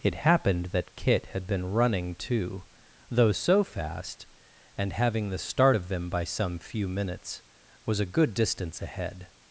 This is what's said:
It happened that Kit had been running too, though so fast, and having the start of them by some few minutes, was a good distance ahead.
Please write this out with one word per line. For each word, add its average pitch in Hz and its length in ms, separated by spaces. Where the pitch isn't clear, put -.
It 101 140
happened 92 560
that - 240
Kit - 380
had 92 120
been 92 200
running 95 500
too, 98 480
though 113 220
so 175 320
fast, 85 640
and 101 160
having 110 380
the 95 80
start 131 380
of 90 140
them 87 200
by 87 160
some 87 340
few 104 280
minutes, 92 560
was 107 120
a 104 60
good 113 300
distance 98 480
ahead. 90 460